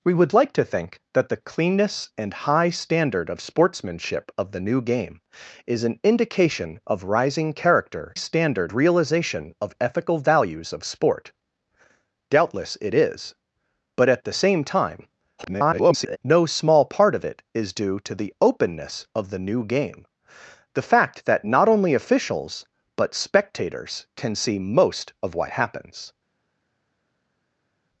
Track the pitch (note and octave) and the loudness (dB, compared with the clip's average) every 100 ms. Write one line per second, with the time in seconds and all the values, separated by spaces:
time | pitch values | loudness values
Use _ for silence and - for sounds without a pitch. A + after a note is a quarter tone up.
0 | F3 F3 D#3+ G#3+ C#4 - B2 G2 E2 - | 2 2 4 4 4 0 0 -4 -6 -14
1 | _ C3 B2 A2 - - E3+ G3 G#3 - | _ 0 0 -4 -4 -2 2 2 0 -2
2 | - - G#2 - - D3+ F3 E3+ - E3 | -12 -8 -8 -4 2 2 2 -2 -2 0
3 | D3 G2 E2+ F2+ - - F3+ - F#2+ E2+ | 2 0 -4 -8 -4 2 2 2 -10 -8
4 | - E2 - - F#2+ F#2+ F#2+ C3 A#2 B2 | -6 -6 -6 -6 -6 -4 -2 -2 0 -4
5 | F#2 - _ - - - - A#2 A#2 A2+ | -4 -12 _ -20 -20 -16 -4 -2 -2 2
6 | G3+ A#3 A3+ - E3+ - E2+ D#2+ - G#2 | 2 2 0 2 0 0 -8 -10 -4 -4
7 | F#2 G#2+ C3+ C#3 D#3 D3 F3 C#3+ - E2 | 0 0 0 -2 -4 0 2 2 0 -12
8 | D2 - - D#3+ D#3+ G2+ E2 G#2+ E3 F3 | -12 -12 -4 0 0 0 -2 2 2 2
9 | C3+ E3 D#3+ F2 D2+ - G#2 _ B2 F3 | 2 -2 -2 -6 -10 -10 -10 _ -4 -2
10 | F3 E3 C#3+ D#3 G#2 D#2+ E2 - - - | -2 0 2 2 2 -4 -10 -10 -12 -2
11 | D3 - - _ _ _ _ _ _ _ | 0 0 -8 _ _ _ _ _ _ _
12 | _ _ _ C#3 E3+ G2 D#2+ - G#2 A#2+ | _ _ _ 2 2 -4 -10 -8 -2 0
13 | A2+ - - _ _ _ _ _ _ - | 0 -2 -16 _ _ _ _ _ _ 2
14 | B2 A#2+ - - F#3+ F#3 C3+ F#3 G2+ D#2+ | 4 4 -2 0 2 2 0 -2 -2 -6
15 | - _ _ _ - G#2 D3 - F3 D3+ | -20 _ _ _ -8 0 0 4 2 2
16 | - - B2 E3+ E3 - D#3 D#3 C3+ - | -4 -8 2 4 4 0 4 4 4 2
17 | G3+ A2 D#2 - _ A#2 G2+ - G2+ G2 | 2 2 -6 -10 _ -6 -4 -4 -4 -4
18 | - G2 G#2 _ A3+ C4+ G#2 D#2+ C#2 - | -8 -8 -8 _ 2 2 -2 -2 -12 -14
19 | - A2+ F#2+ F#2+ F#2 A#2+ G#2 B2+ B2+ - | -8 -8 -6 -6 -4 -4 -2 -4 -4 -10
20 | _ _ _ - - - _ C#3 - A#3+ | _ _ _ -20 -20 -20 _ -6 2 2
21 | D#3 - - A2 G#2 B2+ G3+ G#3+ F#3 B2 | 2 -2 0 0 2 2 4 4 2 0
22 | - B3+ - E2 C#2+ - - _ _ - | 2 0 0 -6 -6 -14 -18 _ _ -4
23 | G#2 - - G3 G3+ - F2+ A#1+ - - | -4 -4 0 0 0 -8 -8 -8 -12 -16
24 | _ - A#2 G#2 - G2+ F#2+ C3 A2+ - | _ -8 -6 -4 -4 -4 0 2 2 -2
25 | - _ G2 E2 D2 - A#2 - - - | -14 _ -8 -6 -6 -4 -4 -6 -16 -20
26 | - _ _ _ _ _ _ _ _ _ | -20 _ _ _ _ _ _ _ _ _
27 | _ _ _ _ _ _ _ _ _ _ | _ _ _ _ _ _ _ _ _ _